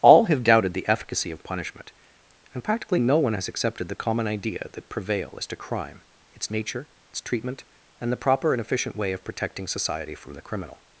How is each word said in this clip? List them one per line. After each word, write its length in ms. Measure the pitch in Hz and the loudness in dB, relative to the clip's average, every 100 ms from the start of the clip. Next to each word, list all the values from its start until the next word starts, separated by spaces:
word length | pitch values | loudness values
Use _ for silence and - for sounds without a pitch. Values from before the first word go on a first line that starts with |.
All 240 | 120 165 | 10 10
have 180 | 208 139 | 8 2
doubted 300 | 117 113 95 | 6 6 4
the 140 | 90 - | -2 0
efficacy 440 | 110 - 95 92 | -2 -2 -6 -6
of 120 | 80 | -8
punishment 480 | - 92 85 - - _ - _ _ _ - | -8 -6 -6 -12 -20 _ -20 _ _ _ -12
and 100 | 127 | -8
practically 360 | - 226 - 175 | -2 -2 0 2
no 180 | 120 156 | 4 4
one 160 | 131 | 4
has 140 | 104 - | 0 -4
accepted 400 | - 117 - 92 | -2 -2 -2 -8
the 80 | |
common 320 | 101 - 113 110 | -4 0 0 0
idea 400 | 104 110 90 - | -2 -4 -6 -8
that 160 | - - | -12 -8
prevail 460 | - 95 101 71 - | -8 -2 -2 -2 -10
as 100 | - | -10
to 80 | |
crime, 460 | 87 - 110 71 71 _ _ _ | -10 -6 -6 -6 -12 _ _ _
its 180 | - - | -12 -4
nature, 360 | 110 110 120 151 _ _ | -4 -4 -8 -10 _ _
its 120 | - | -14
treatment 420 | - 120 123 131 - _ _ _ | -4 -4 -2 -10 -14 _ _ _
and 120 | 120 | -4
the 60 | 120 | 0
proper 360 | 135 131 160 | 2 2 2
and 60 | 123 | 0
efficient 360 | 110 131 - | 0 -2 -2
way 160 | - 98 | -4 -2
of 100 | 95 | -2
protecting 440 | - - 95 - 95 | -6 -6 -6 -6 -8
society 480 | 101 - 80 76 | -6 -4 -4 -6
from 180 | 76 73 | -10 -12
the 80 | 71 | -14
criminal. 380 | - 104 80 64 _ _ | -8 -8 -8 -14 _ _